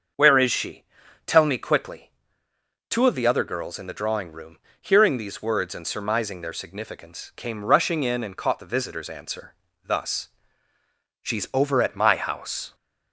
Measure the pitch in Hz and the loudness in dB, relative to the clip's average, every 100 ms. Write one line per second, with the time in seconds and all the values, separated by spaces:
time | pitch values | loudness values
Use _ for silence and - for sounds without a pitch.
0 | _ - 147 135 127 - 95 78 _ _ | _ 6 6 8 4 0 -6 -10 _ _
1 | - _ - 165 151 127 - 147 - 85 | -20 _ 4 6 6 0 0 0 0 -14
2 | _ _ _ _ _ _ _ _ _ - | _ _ _ _ _ _ _ _ _ 2
3 | 254 147 117 131 113 87 82 87 92 90 | 2 4 2 2 -2 -4 -6 -8 -10 -4
4 | 107 110 87 80 80 82 _ _ - 196 | -2 -2 -4 -12 -16 -20 _ _ 4 6
5 | 208 127 104 - 113 107 92 90 85 110 | 6 2 -6 -6 -2 -2 -2 -6 -8 -6
6 | 101 113 104 92 85 82 87 98 110 90 | -2 -2 -2 -8 -8 -10 -10 -10 -10 -12
7 | 82 - - - 120 110 104 151 - 165 | -14 -16 -16 -10 -8 -6 2 2 4 -2
8 | 127 123 107 95 139 113 87 127 117 80 | -2 -2 -6 -4 -2 -2 -4 -4 -4 -8
9 | 80 78 80 - - _ _ _ 101 95 | -10 -12 -10 -12 -14 _ _ _ -4 -4
10 | - - - _ _ _ _ _ _ _ | -4 -10 -10 _ _ _ _ _ _ _
11 | _ _ - 107 - 131 139 135 107 101 | _ _ -8 -6 -4 -2 2 2 0 4
12 | 110 87 - 71 - - - _ _ _ | 4 4 -2 -6 -8 -10 -12 _ _ _
13 | _ | _